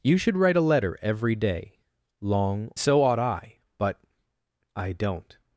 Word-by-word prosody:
You 150 +8 +5
should 205 +2 +1
write 185 -1 +5
a - - +6
letter 155 -4 +2
every 110 +2 -1
day, 105 -6 -4 0.4
long 100 +1 -2
so 145 0 +5
ought 125 -3 +3
I, 115 -2 -4 0.2
but - - -3 0.7
I 95 -1 -5
don't. 95 -2 -6
115 Hz, 150 wpm, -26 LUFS, 100-145 Hz, 0.7 s, a